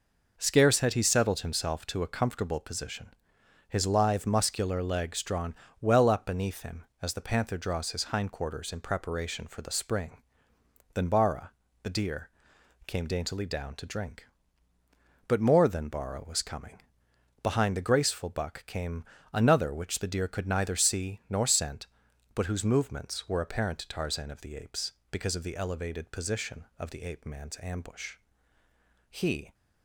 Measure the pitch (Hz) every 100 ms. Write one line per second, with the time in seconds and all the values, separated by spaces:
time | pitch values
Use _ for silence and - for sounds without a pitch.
0 | _ _ _ _ - 143 139 - 127 120
1 | 110 123 110 95 82 - 85 80 - 95
2 | 85 - 123 - 90 78 - 85 - -
3 | - - _ _ _ _ _ 101 95 101
4 | 107 104 104 107 - - 92 92 90 90
5 | 85 - - 92 85 - - _ 107 120
6 | 120 107 - 90 98 - 87 85 - _
7 | 87 - - 113 113 92 95 85 - -
8 | - 107 98 - 82 80 - 87 - 98
9 | - 85 82 - 82 - - - - 107
10 | 85 - _ _ _ _ _ _ _ -
11 | 87 104 107 67 - _ _ _ 101 98
12 | 98 76 - _ _ _ _ _ - 92
13 | 82 90 85 95 95 76 71 71 - 107
14 | 95 - - _ _ _ _ _ _ _
15 | _ _ - 117 110 160 156 87 76 73
16 | 67 67 82 80 - 76 - - _ _
17 | _ _ _ _ 107 117 104 92 95 131
18 | 147 - 87 - 76 - - 95 87 85
19 | - - - - 120 156 76 73 90 -
20 | 95 95 92 - 95 95 98 90 - 95
21 | 95 98 _ 98 123 - 76 73 - _
22 | _ _ _ - 95 104 104 131 139 -
23 | - - - 90 85 - 104 80 - -
24 | 78 - 73 73 78 73 - - - _
25 | _ 98 98 90 87 87 92 85 85 80
26 | 78 - 90 107 - - 80 _ 87 -
27 | 87 80 80 71 73 - 90 90 82 -
28 | - - _ _ _ _ _ _ _ _
29 | _ - 180 80 65 _ _ _